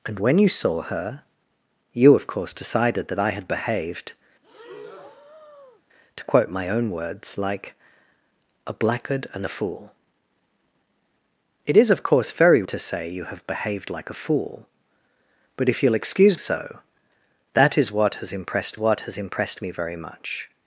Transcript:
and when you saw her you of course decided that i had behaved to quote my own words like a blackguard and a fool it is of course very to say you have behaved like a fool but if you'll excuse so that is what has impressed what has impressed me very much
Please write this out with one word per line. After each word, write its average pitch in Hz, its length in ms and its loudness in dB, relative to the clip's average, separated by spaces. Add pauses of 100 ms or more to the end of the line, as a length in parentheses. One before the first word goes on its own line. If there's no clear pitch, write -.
and 104 140 -8
when 127 200 4
you 208 100 6
saw 82 340 -2
her 98 380 -6 (720)
you 127 220 10
of - 100 -2
course - 280 -8
decided 113 560 -2
that 92 100 -4
i 101 100 0
had 98 180 -6
behaved 87 640 -6 (2000)
to - 100 -14
quote 123 240 2
my 90 200 -6
own 113 200 -2
words 85 480 -8
like 98 380 -6 (880)
a - 80 -8
blackguard 123 600 -4
and 98 120 -8
a - 40 -6
fool - 460 -8 (1700)
it 151 100 6
is 220 140 8
of 160 120 2
course - 280 2
very 165 380 6
to 95 100 -6
say 85 300 -6
you 90 160 -8
have - 220 -14
behaved 101 420 -6
like 85 220 -10
a - 100 -12
fool - 480 -4 (880)
but 127 120 2
if - 140 0
you'll 117 120 4
excuse 185 440 4
so - 420 -6 (760)
that 143 240 6
is 117 160 2
what 104 220 2
has - 180 -8
impressed 95 460 -4
what 110 220 2
has 110 180 -10
impressed 98 440 -6
me 92 100 -6
very 85 240 -6
much - 560 -12 (160)